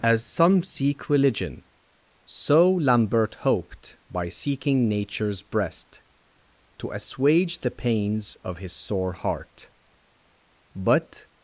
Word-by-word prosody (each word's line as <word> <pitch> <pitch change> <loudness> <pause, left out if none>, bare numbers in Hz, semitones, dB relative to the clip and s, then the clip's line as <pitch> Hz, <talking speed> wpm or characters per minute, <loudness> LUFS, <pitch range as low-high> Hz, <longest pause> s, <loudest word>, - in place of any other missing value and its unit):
As 115 0 +4
some 175 +2 +4
seek 145 -6 -1
religion, 140 -5 +1 0.6
so 170 +5 +4
Lambert 120 - +2
hoped - - -3
by 90 -1 -4
seeking 135 - 0
Nature's 105 -1 -2
breast 105 -3 -4 0.7
to - - -7
assuage 165 +5 +1
the 125 - -1
pains 110 -4 -2
of 90 -2 -7
his 95 -2 -6
sore 95 0 -2
heart. 95 - -6 1.0
But 95 0 0
115 Hz, 105 wpm, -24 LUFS, 100-145 Hz, 1.0 s, As